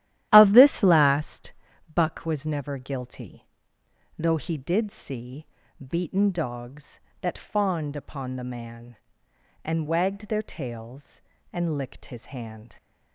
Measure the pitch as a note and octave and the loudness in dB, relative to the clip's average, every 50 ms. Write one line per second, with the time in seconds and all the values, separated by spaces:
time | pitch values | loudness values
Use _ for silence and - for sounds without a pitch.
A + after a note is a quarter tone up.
0 | _ _ _ _ _ _ - G#3+ G#3+ G3 G3+ A#3+ C#4 C#4+ - - - F#3 E3+ D#3 | _ _ _ _ _ _ 10 10 10 12 10 10 10 10 6 4 4 4 6 6
1 | D3 C#3 C#3 D3 D#3 - - - - - - - _ _ _ _ _ - D3+ F3 | 6 4 2 0 -2 -4 -6 -6 -8 -14 -16 -16 _ _ _ _ _ -4 0 0
2 | E3 D#3 - - - E3 D#3 C#3+ - D3+ D3+ C#3+ C3+ D3 C#3 C3 B2 - C3+ B2+ | 0 0 -2 -8 -4 -4 -4 -2 -2 -4 -4 -4 -4 -6 -8 -8 -6 -6 -6 -6
3 | B2+ - - - A#2 - - - _ _ _ _ _ _ _ _ _ _ _ _ | -6 -10 -12 -12 -12 -14 -14 -20 _ _ _ _ _ _ _ _ _ _ _ _
4 | _ _ _ - D#3 E3 D#3+ D#3 - - E3 C#3+ B2+ - F3 G#3+ A3 G3+ - - | _ _ _ -2 0 2 2 2 0 -4 -4 -4 -2 0 0 0 0 -2 -8 -12
5 | - - C#3 A#2 A#2+ B2 B2+ D3 - _ _ _ _ _ _ - C3+ C3 - F3 | -8 -8 -6 -6 -6 -10 -12 -12 -14 _ _ _ _ _ _ -18 -10 -4 -4 -4
6 | F3+ - - F#3+ G#3 G3+ F3 F3 C#3+ A#2+ B2 A#2+ A#2+ B2 C3+ D3 - - - - | -2 0 0 2 2 2 2 0 -4 -4 -4 -8 -10 -12 -14 -14 -14 -16 -16 -18
7 | _ _ _ _ - F3+ - - - - - G#3+ G3+ G3 F3+ E3 D3+ C#3+ C#3 D3 | _ _ _ _ -6 -4 -4 -6 -20 -4 0 0 0 2 0 -2 -2 -4 -4 -6
8 | - - - C#3+ C3 B2+ B2+ B2+ B2 B2+ B2 A#2+ A#2 A#2 A#2 A#2 A#2 A#2+ A#2 _ | -10 -8 -8 -6 -6 -4 -6 -6 -6 -6 -6 -8 -8 -10 -12 -14 -16 -18 -20 _
9 | _ _ _ _ _ _ _ _ _ _ _ _ - D#3 E3 E3 D#3 D3 E3 E3+ | _ _ _ _ _ _ _ _ _ _ _ _ -6 -4 -2 -2 0 0 0 0
10 | F3+ G3 G3+ G3 G#3+ - G#3+ G#3+ G#3+ - - - C#3+ A#2+ A#2 A2+ A2+ A#2 B2+ C#3+ | 0 0 -2 -6 -6 -4 -4 -4 -4 -6 -8 -8 -6 -6 -6 -8 -10 -12 -14 -16
11 | - - - - _ _ _ _ _ - - F3 F3 E3 D#3 C#3+ C3+ - - - | -16 -18 -20 -20 _ _ _ _ _ -10 -4 -4 -2 -2 -2 -2 -4 -6 -8 -18
12 | - - B2+ A#2 - - - B2+ A#2 A2 A2 A2 A2 A#2+ - - _ _ _ _ | -12 -12 -12 -12 -10 -10 -10 -8 -8 -8 -10 -12 -16 -18 -20 -20 _ _ _ _
13 | _ _ | _ _